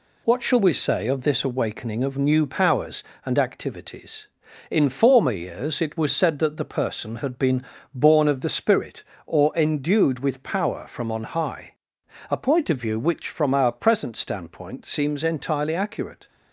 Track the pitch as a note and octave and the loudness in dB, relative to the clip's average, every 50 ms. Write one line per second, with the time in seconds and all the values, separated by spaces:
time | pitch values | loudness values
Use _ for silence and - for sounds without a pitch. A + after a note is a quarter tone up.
0 | _ _ _ _ _ A3+ B3 B3 - - C4 A#3+ G3 F3+ C#3+ - - - A#2+ F#2 | _ _ _ _ _ 0 0 0 2 2 2 4 4 4 2 2 0 0 0 0
1 | G2 A#2 C#3 C3+ B2 D3+ C3 - - C3+ B2 C3 A#2+ G#2+ G#2 - - A2+ G#2+ A#2 | 0 0 -2 0 0 0 0 0 -2 -2 -2 0 -2 -2 -4 -6 -6 -4 -2 -2
2 | B2+ C#3 C3 C#3 C#3 D3 D3+ D#3 D3+ C3+ - - F#3+ F3 C#3+ G#2+ E2 D#2 - - | -2 -2 0 0 2 4 4 2 2 0 0 0 2 2 2 0 -2 -6 -10 -12
3 | - - - - _ C3 B2 C#3+ C3 B2+ - - - C#3 G2+ F2+ F2 - - - | -14 -16 -20 -12 _ 0 0 0 0 0 -4 -8 -8 -8 -8 -8 -14 -14 -16 -16
4 | - - - - - _ _ _ _ - - - - - - E3 D3 C3+ - - | -14 -14 -16 -16 -16 _ _ _ _ -20 -20 -20 -12 -4 0 2 2 2 2 4
5 | A3 B3+ C#4 A#3+ F3 C3 G#2+ F2 E2+ F2+ E2+ F2+ A#2+ D#3 D3 - E3 D3 - D#3+ | 4 6 6 6 4 4 0 -2 -6 -8 -6 -6 -4 -4 -2 -2 -4 -4 0 -2
6 | D#3 C#3 - - F#3 E3+ D#3 C#3 D#3+ D3+ D#3 D#3 - - - - C3 G2 - - | -2 0 2 2 2 2 2 0 -2 -2 -2 -4 -8 -4 -2 -2 -2 -2 -4 -8
7 | - A2 A2+ A2+ - C3 C3 _ C#3 B2+ C3 B2+ B2+ - - - - _ - B2+ | -8 -8 -6 -4 -4 -6 -2 _ 2 2 2 0 -2 -8 -20 -20 -20 _ -2 4
8 | C3+ D3+ D#3 D#3 D3+ D3 C#3+ B2+ D3 D#3+ - - _ - G3 C#3 F#2 D2+ - - | 6 6 6 6 4 2 0 0 -2 -6 -6 -2 _ 2 2 2 2 -4 -14 -20
9 | - _ - - _ - - D3+ C#3+ D3+ - F3 D#3 D#3 D#3 D3 C3 D#3 G3+ A3 | -20 _ -20 -20 _ -2 2 2 2 2 2 2 0 0 0 -2 0 0 2 4
10 | F3+ C#3 B2+ A#2+ C3+ C#3 B2+ - _ - - F#3+ F3 C3 F#2+ - - - - - | 4 2 2 0 -2 -2 -2 -4 _ -4 -2 0 0 0 -2 -4 -10 -12 -8 -6
11 | A#2 A2+ A2 A2 A2 - - E3 D#3+ B2+ E2 E2 F2 - _ _ _ _ _ _ | -4 -4 -4 -6 -6 -4 -4 -2 -2 -2 -6 -10 -16 -20 _ _ _ _ _ _
12 | _ _ - - - - C#3+ C3 - B3 D4+ F4 - - D3+ B2+ - A2 A2 A2 | _ _ -20 -20 -4 -4 -4 -2 2 2 2 2 2 0 -2 -2 0 -2 -2 0
13 | B2 E3 D#3+ - - - - - D#3 C3+ C3+ C#3 C3+ B2 A#2 _ - A3 A#3 - | 0 -2 -2 -2 -8 -14 -2 -2 0 2 2 2 2 2 0 _ 2 2 2 2
14 | - B2 A2 - - - A2+ F#2+ F2 E2+ - - F2+ F2 - C3+ - - - - | -2 -8 -8 -8 -6 -6 -6 -8 -8 -12 -14 -14 -10 -10 -10 -12 -10 -8 -2 -2
15 | D3 D3 D3 C#3 D#3 E3 E3+ D3 - - D#3 D3 D3 D3+ D#3+ F3 G3+ G#3 - - | 0 0 0 0 -2 -2 -2 -2 -2 -4 -2 -2 -2 -2 -2 -4 -4 -4 -4 -8
16 | A#2+ - - _ - _ _ _ _ _ | -8 -8 -8 _ -20 _ _ _ _ _